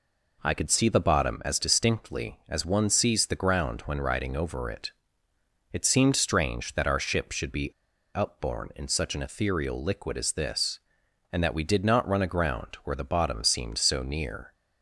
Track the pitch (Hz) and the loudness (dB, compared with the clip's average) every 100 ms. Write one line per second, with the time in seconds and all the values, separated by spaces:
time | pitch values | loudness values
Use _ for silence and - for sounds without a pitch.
0 | _ _ _ _ 76 80 78 - 113 107 | _ _ _ _ -2 0 0 2 4 4
1 | 85 76 65 57 - - - - 117 113 | 6 4 4 -2 -4 -2 2 2 2 0
2 | - - 113 - - - 78 101 107 - | -4 -6 -6 -10 -6 -6 0 2 4 4
3 | 120 107 - 87 92 92 69 58 - 71 | 4 2 0 0 2 2 0 -4 -4 -2
4 | 67 64 65 67 87 64 60 53 - _ | 0 -2 -2 -2 -4 -4 -6 -8 -12 _
5 | _ _ _ _ _ _ _ - - 135 | _ _ _ _ _ _ _ -2 2 6
6 | 135 131 - 98 69 58 - - 73 69 | 6 4 2 2 2 -2 -4 -2 0 0
7 | - 73 - - 71 71 69 _ _ _ | 0 -4 -4 -6 -4 -4 -6 _ _ _
8 | _ - - _ - 57 50 - 71 - | _ -4 -4 _ -6 -6 -10 -10 -4 -2
9 | 82 73 67 - 104 87 67 62 78 101 | -2 -4 -6 -2 0 0 -2 -2 -4 -4
10 | 67 - - - 69 - - - _ _ | -6 -4 -4 -2 -4 -2 -2 -4 _ _
11 | _ _ _ 90 85 69 78 104 104 117 | _ _ _ -2 0 0 0 2 4 2
12 | - 98 92 87 80 60 - - - 65 | 2 0 0 2 0 -2 -8 -12 -8 -6
13 | - 85 78 57 - - 58 55 - 69 | 0 2 2 0 0 -2 -4 -2 0 0
14 | 65 76 69 - - _ _ _ | -2 -4 -4 -8 -16 _ _ _